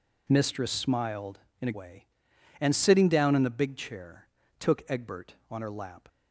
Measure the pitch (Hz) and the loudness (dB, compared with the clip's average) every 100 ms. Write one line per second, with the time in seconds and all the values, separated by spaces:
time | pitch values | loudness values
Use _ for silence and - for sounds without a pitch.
0 | _ _ - 139 139 - 120 - - 123 | _ _ 2 2 2 -4 -6 -4 -2 -2
1 | 117 104 101 98 _ _ 127 104 90 92 | -4 -6 -10 -14 _ _ -6 -6 -12 -16
2 | _ _ _ _ _ - 143 143 - 196 | _ _ _ _ _ -2 0 2 6 6
3 | 190 156 143 143 127 117 143 131 - 101 | 6 4 4 4 2 0 -4 -4 -12 -12
4 | 87 80 _ _ _ _ - 147 - 131 | -16 -20 _ _ _ _ 0 0 -2 -6
5 | 113 92 - _ _ 113 110 104 95 90 | -6 -14 -14 _ _ -10 -8 -10 -12 -16
6 | - _ _ | -20 _ _